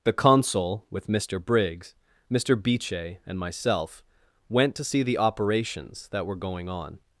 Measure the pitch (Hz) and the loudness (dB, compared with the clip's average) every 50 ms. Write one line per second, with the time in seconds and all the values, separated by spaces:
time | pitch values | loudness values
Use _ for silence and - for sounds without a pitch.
0 | _ 113 110 - - 135 135 135 127 - - 101 90 87 98 110 _ _ - 98 | _ 0 0 6 6 8 8 8 4 2 0 0 0 -2 -4 -6 _ _ -10 -8
1 | - - 107 104 - - 98 92 85 - 117 113 101 85 85 87 - - _ _ | -2 0 -2 -2 0 -2 -6 -6 -2 2 2 2 2 0 -4 -8 -16 -20 _ _
2 | _ _ _ _ _ _ 123 123 - - 131 107 95 123 120 117 - - 98 87 | _ _ _ _ _ _ -2 -2 4 4 2 2 4 0 0 0 -2 -6 -6 -6
3 | 82 85 90 - _ - 92 92 90 87 82 - - 123 104 87 80 - - - | -6 -8 -12 -14 _ -8 -8 -6 -6 -6 -8 -2 0 0 0 0 -2 -6 -10 -20
4 | _ _ _ _ _ _ _ _ _ _ 110 123 135 143 - - 143 - - 139 | _ _ _ _ _ _ _ _ _ _ 2 2 2 2 0 -4 -6 0 0 0
5 | 131 123 120 - 110 110 - - 104 101 107 110 113 - - 82 69 - - - | 2 2 0 2 2 0 2 0 0 2 2 0 0 -4 -8 -10 -12 -14 -16 -18
6 | - - - 101 87 92 98 90 95 95 92 87 87 90 90 87 80 73 - - | -16 -8 -8 -6 -6 -6 -6 -6 -6 -6 -6 -6 -6 -6 -8 -8 -8 -10 -14 -18
7 | _ _ _ _ | _ _ _ _